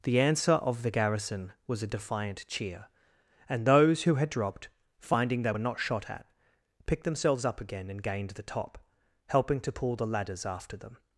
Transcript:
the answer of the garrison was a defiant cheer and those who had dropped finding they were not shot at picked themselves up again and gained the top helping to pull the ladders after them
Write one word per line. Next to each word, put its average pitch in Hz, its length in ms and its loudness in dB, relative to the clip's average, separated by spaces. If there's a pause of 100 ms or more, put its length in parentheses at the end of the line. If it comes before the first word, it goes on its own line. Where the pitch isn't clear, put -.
the 123 160 4
answer 151 340 4
of 120 300 0
the 120 80 0
garrison 104 640 0 (140)
was 113 160 -4
a 107 40 -4
defiant 104 600 -6
cheer 95 400 -8 (600)
and 117 160 -2
those 151 380 8
who 165 120 4
had 147 140 0
dropped 104 400 -4 (300)
finding 120 440 2
they 113 100 2
were 107 100 0
not 117 200 -2
shot - 320 -4
at - 160 -12 (600)
picked - 180 0
themselves 143 420 0
up 117 140 -2
again 98 300 -8
and 98 120 -8
gained 101 300 -4
the 101 100 -12
top - 360 -8 (500)
helping 139 320 2
to - 120 -4
pull 123 240 -2
the 113 100 -2
ladders 101 400 -4
after 92 300 -8
them 120 220 -16 (200)